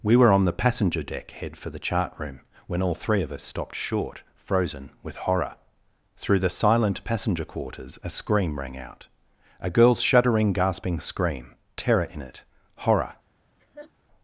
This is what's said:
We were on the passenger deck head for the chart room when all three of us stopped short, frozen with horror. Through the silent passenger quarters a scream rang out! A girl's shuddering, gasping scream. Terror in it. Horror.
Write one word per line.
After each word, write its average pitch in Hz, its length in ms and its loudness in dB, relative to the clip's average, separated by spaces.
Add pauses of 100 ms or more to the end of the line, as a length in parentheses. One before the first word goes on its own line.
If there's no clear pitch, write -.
We 107 120 6
were 123 160 8
on 98 140 6
the 90 80 2
passenger 87 500 0
deck 69 280 -8
head 76 240 -10
for - 140 -10
the 78 80 -10
chart 90 400 -2
room 71 240 -8 (240)
when 90 160 -2
all 90 140 0
three 107 260 0
of 71 100 -4
us 71 120 -8
stopped - 320 -6
short, - 480 -6 (120)
frozen 80 560 -2 (120)
with 78 120 -8
horror. 92 400 -2 (640)
Through 98 220 2
the 90 100 2
silent 110 540 2
passenger 101 420 -2
quarters 67 580 -10
a - 60 -6
scream 92 480 0
rang 65 200 -8
out! 64 300 -14 (520)
A 92 100 -4
girl's 117 320 6
shuddering, 113 520 4
gasping 90 460 0
scream. 73 560 -4 (220)
Terror 110 280 2
in 76 160 -12
it. 65 200 -14 (360)
Horror. 95 360 0 (1120)